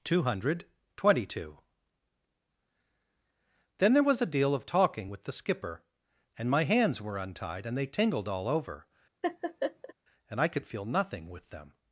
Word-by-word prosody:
Two 175 0 +2
hundred 130 - -1 0.3
twenty - - +3
two" 75 -1 -11 2.2
Then 205 +5 +6
there 285 0 +6
was 275 -4 +4
a 240 -9 0
deal 140 0 +3
of 130 - -6
talking 165 - +2
with 100 - -12
the - - -5
skipper, 85 0 -3 0.5
and 120 +2 -3
my 145 +4 +4
hands 215 - +3
were 105 -1 -6
untied, 95 0 -7
and 115 +2 -4
they 135 0 0
tingled 175 - 0
all 95 +2 -3
over, 155 +2 -3 1.4
and - - -4
I - - +6
could - - -5
feel - - -8
nothing 140 - -2
with 90 0 -16
them. 75 -3 -15
130 Hz, 155 wpm, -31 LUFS, -, 2.2 s, Then